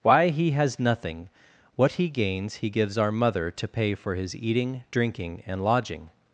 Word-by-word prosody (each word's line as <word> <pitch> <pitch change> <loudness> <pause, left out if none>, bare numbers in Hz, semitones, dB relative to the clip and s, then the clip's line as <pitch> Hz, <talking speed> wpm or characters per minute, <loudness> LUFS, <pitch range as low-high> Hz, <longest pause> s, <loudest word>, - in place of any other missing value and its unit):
"Why, 175 +2 +8
he 165 +1 +1
has 140 -5 +1
nothing. 95 -9 -1 0.5
What 130 +4 +5
he 180 -2 0
gains 105 -7 -2
he 110 - -4
gives 105 -1 0
our 105 -2 +2
mother 110 -7 +1
to 105 +5 -6
pay 105 -2 -1
for 100 0 -5
his 95 0 -5
eating, 125 +2 -2
drinking, 110 -8 -2
and 95 +1 -5
lodging." 105 -8 0
110 Hz, 180 wpm, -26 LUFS, 95-125 Hz, 0.5 s, Why